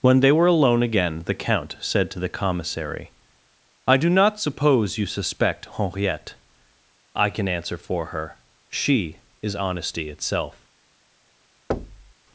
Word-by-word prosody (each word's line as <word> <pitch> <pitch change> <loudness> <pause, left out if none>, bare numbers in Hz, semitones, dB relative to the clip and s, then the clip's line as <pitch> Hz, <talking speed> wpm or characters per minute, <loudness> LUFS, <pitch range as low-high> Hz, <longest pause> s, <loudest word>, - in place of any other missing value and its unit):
When 130 0 +7
they 135 +1 +8
were 165 +4 +5
alone 135 -9 +5
again, 90 -9 +1
the - - 0
count - - -1
said - - +1
to 95 -1 -9
the 90 0 -2
commissary: 90 -4 -4 0.7
"I 130 +1 +7
do 165 +5 +2
not 200 +4 +5
suppose 135 - +2
you 105 - 0
suspect - - -1
Henriette. 100 -1 -2 0.8
I 105 - +3
can 100 -1 -3
answer 85 -2 -3
for - - -4
her. 80 -3 -8 0.3
She 105 - 0 0.2
is 105 -2 -3
honesty 90 -5 -3
itself." 75 - -4
105 Hz, 130 wpm, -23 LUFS, 90-135 Hz, 0.8 s, they